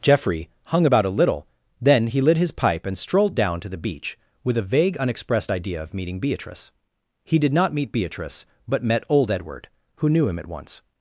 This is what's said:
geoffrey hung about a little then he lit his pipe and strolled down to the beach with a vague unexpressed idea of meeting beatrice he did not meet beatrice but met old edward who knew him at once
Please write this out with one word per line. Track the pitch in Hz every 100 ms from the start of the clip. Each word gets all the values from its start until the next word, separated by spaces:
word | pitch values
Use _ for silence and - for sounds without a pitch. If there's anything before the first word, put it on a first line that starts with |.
geoffrey | - 143 117 82 78 _
hung | - 170
about | 160 120 95
a |
little | 101 165 76 - _ _ _
then | 120 131 113
he | 131
lit | 135 165
his | 175
pipe | - 113 85 98
and | 95
strolled | - 190 208
down | 120 98 85
to | 95
the | 87
beach | 95 71 - - _ _
with | 127 117
a |
vague | 95 131 185 175
unexpressed | 127 113 - 113 -
idea | 92 95 82
of | 78
meeting | 95 90 92
beatrice | 139 92 90 87 - _ _ _ _ _
he | - 160
did | 143
not | 151 185
meet | 147 127
beatrice | 120 87 - 78 - - _ -
but | 131
met | 117 117 -
old | 147 107
edward | 92 82 65 - _ _ _
who | 151
knew | 160 127
him | 82
at | 78
once | 78 - - _ _